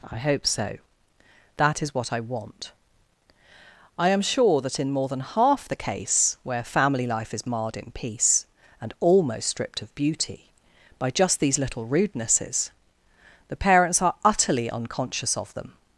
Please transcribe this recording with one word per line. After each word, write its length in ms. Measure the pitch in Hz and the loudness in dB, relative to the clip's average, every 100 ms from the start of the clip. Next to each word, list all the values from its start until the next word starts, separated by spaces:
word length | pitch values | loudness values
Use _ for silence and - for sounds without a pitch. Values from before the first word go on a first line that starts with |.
| - | -12
I 80 | 113 | -4
hope 300 | 147 139 - | -2 0 0
so. 300 | - 104 - _ _ _ _ _ _ _ - | -2 -4 -8 _ _ _ _ _ _ _ 0
That 260 | 147 151 | 0 0
is 100 | 147 | -4
what 200 | 135 117 | -6 -4
I 80 | 117 | -6
want. 500 | 113 123 107 - - _ _ _ _ _ _ _ _ - - - _ - | -6 -8 -10 -16 -20 _ _ _ _ _ _ _ _ -20 -20 -20 _ 0
I 120 | 175 | 2
am 120 | 196 | 4
sure 400 | 196 - 233 147 | 2 4 6 4
that 180 | 127 - | 0 -2
in 140 | 135 | -2
more 160 | 139 135 | 0 -2
than 100 | 131 | -4
half 480 | 131 214 254 277 - | -4 2 4 2 -2
the 80 | |
case 640 | - - 104 208 - - - | -6 -4 -6 -2 0 0 -2
where 200 | 131 120 | -6 -6
family 420 | 120 156 139 135 | -2 2 2 2
life 280 | 123 113 110 | 0 -4 -4
is 120 | 107 | -8
marred 300 | - 117 110 | -4 -4 -4
in 160 | 107 107 | -6 -12
peace, 520 | - 127 107 - - - _ _ _ | -10 -10 -2 0 0 -2 _ _ _
and 120 | 113 - | -12 0
almost 480 | 170 190 147 110 - | 6 6 4 -2 -6
stripped 320 | - - - | -4 -6 -8
of 120 | - | -12
beauty, 520 | - 147 160 - 95 _ _ _ _ _ _ | -2 -2 -2 -6 -8 _ _ _ _ _ _
by 120 | 127 | -4
just 280 | - 185 - | 2 2 2
these 200 | 147 135 | 0 0
little 260 | 131 - | -4 -6
rudenesses, 880 | 113 147 208 - 113 - - - - _ _ _ _ _ - - _ | 0 0 0 -2 -2 -2 -2 -6 -6 _ _ _ _ _ -20 -20 _
the 80 | - | -2
parents 440 | 202 180 175 175 | 6 6 6 2
are 120 | 180 - | 0 2
utterly 480 | 214 208 - 135 117 | 2 2 0 0 -2
unconscious 680 | 117 117 - 127 - 117 - | -6 -6 -4 -4 -4 -4 -4
of 160 | 98 | -6
them. 200 | - - _ _ | -12 -14 _ _